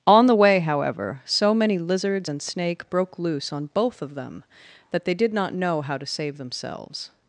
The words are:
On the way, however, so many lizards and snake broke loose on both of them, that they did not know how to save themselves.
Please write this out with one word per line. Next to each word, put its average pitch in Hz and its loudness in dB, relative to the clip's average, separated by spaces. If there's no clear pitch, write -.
On 220 8
the 247 6
way, 202 6
however, 139 -2
so 208 2
many 214 2
lizards 185 -2
and 147 -6
snake 175 -6
broke 185 -2
loose 165 -4
on 147 -6
both 233 -2
of 143 -12
them, 127 -12
that 175 -4
they 180 -2
did 214 0
not 196 -2
know 175 -2
how 139 -6
to 139 -10
save 147 -6
themselves. - -12